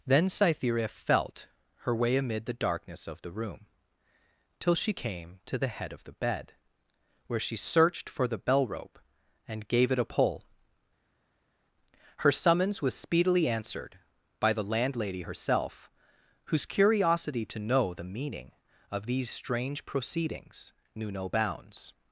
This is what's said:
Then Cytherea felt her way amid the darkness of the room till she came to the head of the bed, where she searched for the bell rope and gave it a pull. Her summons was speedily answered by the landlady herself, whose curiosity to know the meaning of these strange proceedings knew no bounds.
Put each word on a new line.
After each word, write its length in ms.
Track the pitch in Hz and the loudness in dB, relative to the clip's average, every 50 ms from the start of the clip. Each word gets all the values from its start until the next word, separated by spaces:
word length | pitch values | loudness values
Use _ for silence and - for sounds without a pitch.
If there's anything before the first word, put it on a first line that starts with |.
| _ | _
Then 240 | 127 131 151 180 190 | 4 4 4 6 4
Cytherea 580 | - - 202 175 156 - - 120 117 117 113 | 4 4 4 4 2 2 0 0 0 0 -2
felt 600 | 110 - - - - 139 101 67 67 _ - - _ _ _ _ _ _ _ | -2 -6 -8 0 2 2 2 2 -2 _ -16 -18 _ _ _ _ _ _ _
her 120 | - 127 120 | -2 -2 2
way 220 | 113 120 120 127 | 2 2 2 2
amid 300 | 139 135 123 110 110 110 | 2 0 0 -4 -4 -4
the 80 | - 113 | -6 -4
darkness 540 | - - 98 85 85 _ - 85 - - | -2 0 0 0 -2 _ -10 -12 -10 -10
of 140 | 85 80 - | -10 -10 -10
the 100 | - 87 | -10 -10
room 340 | 87 107 113 107 82 - 104 _ _ _ _ _ _ _ _ _ _ _ _ _ _ _ _ _ _ _ | -6 -6 -6 -6 -8 -12 -16 _ _ _ _ _ _ _ _ _ _ _ _ _ _ _ _ _ _ _
till 160 | - 175 170 | 2 2 2
she 180 | 165 - - 208 | 2 2 -2 -2
came 460 | - - 117 95 87 82 85 92 - _ | -2 -4 -6 -6 -6 -10 -14 -16 -14 _
to 120 | - - | -6 -4
the 100 | 120 131 | -2 -2
head 260 | 123 - - 92 87 87 | -4 -4 -6 -8 -8 -8
of 100 | - - | -12 -14
the 80 | - | -18
bed, 400 | - _ - 120 107 78 - - _ _ _ _ _ _ _ _ _ _ _ _ _ _ _ | -8 _ -2 -2 -2 -4 -6 -12 _ _ _ _ _ _ _ _ _ _ _ _ _ _ _
where 120 | - 120 113 | -4 -2 -2
she 160 | - - 113 | -2 -2 -4
searched 540 | 104 - - - 165 160 170 - - - - | -4 -2 2 4 4 4 4 2 -4 -12 -10
for 180 | - - 127 | -2 -2 -2
the 100 | 117 117 | -2 -2
bell 300 | 107 _ - 131 143 135 | -4 _ 2 2 2 2
rope 300 | 107 90 78 - - _ - _ _ _ _ _ _ _ _ _ | 0 -2 -8 -8 -12 _ -20 _ _ _ _ _ _ _ _ _
and 220 | - 110 110 107 _ | -8 -8 -8 -4 _
gave 200 | - 120 127 120 | 4 4 4 4
it 100 | 131 123 | 4 0
a 40 | 113 | 0
pull. 400 | _ - - 131 98 80 - - _ - _ _ _ _ _ _ _ _ _ _ _ _ _ _ _ _ _ _ _ _ _ _ _ _ _ _ _ _ _ - - _ - | _ 2 2 2 2 2 -4 -12 _ -20 _ _ _ _ _ _ _ _ _ _ _ _ _ _ _ _ _ _ _ _ _ _ _ _ _ _ _ _ _ -20 -20 _ 2
Her 120 | - 147 | 2 2
summons 500 | 135 - - 175 170 175 185 202 202 - | 4 6 4 4 4 4 2 0 0 0
was 140 | 156 127 - | 0 2 0
speedily 540 | - - _ 170 170 175 185 180 180 165 127 | 0 -2 _ 2 2 4 4 2 2 2 2
answered 500 | 113 113 110 - - 78 - - - - _ _ _ _ _ _ _ _ | 0 -2 -2 -4 -4 -4 -8 -10 -16 -20 _ _ _ _ _ _ _ _
by 140 | 107 110 110 | 0 2 2
the 100 | 107 98 | 0 -2
landlady 600 | 101 110 113 123 135 131 120 107 101 92 92 | -2 0 0 0 0 -2 -2 -4 -4 -4 -6
herself, 680 | 85 - 92 - - - 127 98 - - - - - - _ _ _ _ _ _ _ _ _ _ _ | -6 -6 -6 -4 0 2 2 2 0 -4 -8 -14 -20 -20 _ _ _ _ _ _ _ _ _ _ _
whose 220 | - - 147 - | -2 0 0 0
curiosity 760 | - - - 196 214 226 208 185 170 165 165 - 151 131 120 110 | 0 2 2 4 4 4 2 2 2 2 0 0 -2 -2 -4 -4
to 120 | - - 113 | -4 -6 -6
know 360 | 104 110 127 135 117 92 87 | -2 2 2 2 2 0 -2
the 80 | - 90 | -6 -8
meaning 480 | 92 95 113 143 147 104 69 64 65 _ _ _ _ _ _ _ _ | -8 -6 -6 -6 -6 -6 -8 -12 -14 _ _ _ _ _ _ _ _
of 160 | 104 101 101 | -6 -4 -2
these 240 | 113 123 131 127 120 | 0 -2 0 0 -2
strange 540 | - - - - 123 120 127 135 143 - - | -4 -4 -2 -2 -2 -2 -2 -4 -6 -8 -10
proceedings 880 | - - 139 123 - - 165 165 151 - 73 - - - - - - _ _ _ _ _ | -4 -4 -2 -2 0 -2 -2 -2 -2 -4 -6 -10 -14 -14 -12 -14 -14 _ _ _ _ _
knew 160 | 110 110 107 | -6 -6 -4
no 180 | 98 95 95 92 | -4 -4 -4 -2
bounds. 640 | - 110 110 101 87 - - - - - - - _ _ _ _ | 0 0 0 0 -2 -6 -10 -14 -14 -14 -14 -16 _ _ _ _